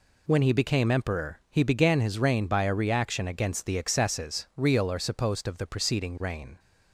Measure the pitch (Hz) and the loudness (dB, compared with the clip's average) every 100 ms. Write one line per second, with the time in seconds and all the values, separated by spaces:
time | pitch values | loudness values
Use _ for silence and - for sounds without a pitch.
0 | _ _ - 151 131 120 135 143 117 131 | _ _ 0 4 4 2 2 2 2 2
1 | 117 95 76 - _ 156 131 123 160 156 | 0 -2 -4 -10 _ 0 2 4 4 4
2 | 110 104 135 120 98 101 98 98 107 117 | 0 2 2 2 2 2 2 0 0 0
3 | 117 - 90 87 104 92 - 92 - - | -2 -4 -6 -2 -4 -2 -4 -4 -2 0
4 | 107 - 78 - - - 143 127 95 90 | 0 -2 -6 -10 -10 -2 2 2 2 -2
5 | - - 117 101 - 87 95 101 - 107 | -4 -2 -2 -2 -6 -8 -8 -4 -2 -2
6 | 90 87 92 80 65 78 _ _ _ | -4 -6 -6 -6 -12 -18 _ _ _